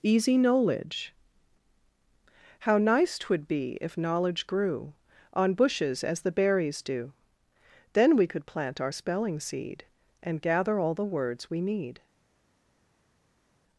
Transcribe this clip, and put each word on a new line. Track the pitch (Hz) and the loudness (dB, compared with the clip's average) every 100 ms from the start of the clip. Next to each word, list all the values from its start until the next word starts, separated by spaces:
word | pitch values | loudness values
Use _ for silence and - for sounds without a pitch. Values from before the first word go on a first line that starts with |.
EASY | 214 220 240 | 4 4 4
KNOWLEDGE | 254 247 254 214 123 - - - _ _ _ _ _ _ _ _ _ _ _ _ _ - _ | 4 4 4 2 0 -4 -10 -12 _ _ _ _ _ _ _ _ _ _ _ _ _ -20 _
How | - 214 | 2 4
nice | 214 240 349 - | 4 4 2 -2
'twould | - 175 147 | -2 -2 0
be | 151 127 - | -4 -4 -6
if | 165 - | -8 -4
knowledge | 165 170 180 175 - | -2 0 -2 -4 -4
grew | 190 202 123 143 - _ _ _ | -2 -2 -2 -8 -18 _ _ _
On | - 190 | 0 0
bushes, | 185 269 - 147 127 | 4 2 2 -4 -2
as | - 170 | -4 -4
the | 185 | -2
berries | 170 196 196 151 143 | 0 2 2 0 -6
do! | - 127 127 _ _ _ _ _ _ - _ | -6 -6 -8 _ _ _ _ _ _ -20 _
Then | 208 262 | 4 6
we | 277 | 6
could | 175 165 - | 2 -2 -8
plant | 175 135 - | -6 -6 -4
our | 135 | -6
spelling | - - 180 226 151 | -4 -4 -4 -4 -6
seed, | - 135 - - - _ _ _ | -8 -8 -8 -12 -18 _ _ _
And | 175 160 | -6 -4
gather | 170 165 190 208 | 0 0 0 0
all | 160 | 0
the | 160 | -2
words | 208 165 123 120 - | -4 -2 -2 -4 -6
we | 165 | -4
need. | 185 214 135 - _ _ _ _ _ _ _ _ _ _ _ _ _ _ _ _ _ | -4 -4 -8 -12 _ _ _ _ _ _ _ _ _ _ _ _ _ _ _ _ _